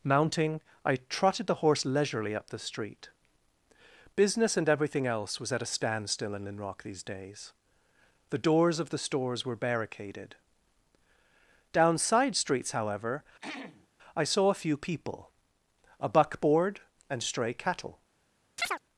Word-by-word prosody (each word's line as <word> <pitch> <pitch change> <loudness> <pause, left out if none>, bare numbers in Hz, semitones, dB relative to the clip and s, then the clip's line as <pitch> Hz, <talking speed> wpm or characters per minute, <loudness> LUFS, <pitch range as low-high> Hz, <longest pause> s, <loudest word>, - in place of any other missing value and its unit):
Mounting, 155 +2 +2 0.2
I 140 -3 +2
trotted 195 +4 +2
the 180 - -1
horse 150 -2 +4
leisurely 130 -7 0
up 105 - -6
the - - -9
street. - - -8 1.1
Business 205 +2 +4
and 170 -3 +1
everything 150 -2 +2
else 110 -5 -2
was - - -6
at - - -1
a - - -5
standstill 110 -1 -2
in 100 0 -8
Linrock 100 -1 -9
these 100 -3 -11
days. 100 +1 -12 0.8
The - - -2
doors 165 +1 +4
of 165 -5 -3
the 155 - -3
stores 130 -5 -2
were 125 -2 -4
barricaded. 110 -3 -5 1.4
Down 165 0 +5
side 230 - +4
streets, 125 -7 +1
however, 115 +5 -3 0.9
I - - +2
saw 200 -1 +4
a 195 - -3
few 155 -4 -1
people, 155 +1 -8 0.7
a - - -2
buckboard, 160 +5 +4 0.3
and 130 -5 -4
stray 120 -1 -1
cattle. - - -5
145 Hz, 135 wpm, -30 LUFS, 110-165 Hz, 1.4 s, Down